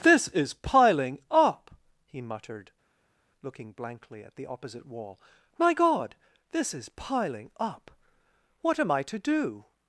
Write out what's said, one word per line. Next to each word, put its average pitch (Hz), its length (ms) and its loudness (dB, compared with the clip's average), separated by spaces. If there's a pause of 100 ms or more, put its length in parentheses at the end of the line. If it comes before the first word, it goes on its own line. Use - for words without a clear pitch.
"This 320 280 6
is 143 260 -2
piling 165 640 4 (100)
up," 311 460 2 (320)
he 135 140 -12
muttered, 110 500 -12 (720)
looking 123 300 -14
blankly 117 520 -14
at - 120 -20
the 131 100 -12
opposite 123 400 -14
wall. 113 340 -14 (380)
"My 339 160 4
God, 311 420 0 (360)
this 320 220 -4
is 127 140 -12
piling 160 680 -6
up. - 340 -8 (720)
What 330 160 0
am 285 100 0
I 139 140 2
to 220 160 -8
do?" 202 460 -2 (240)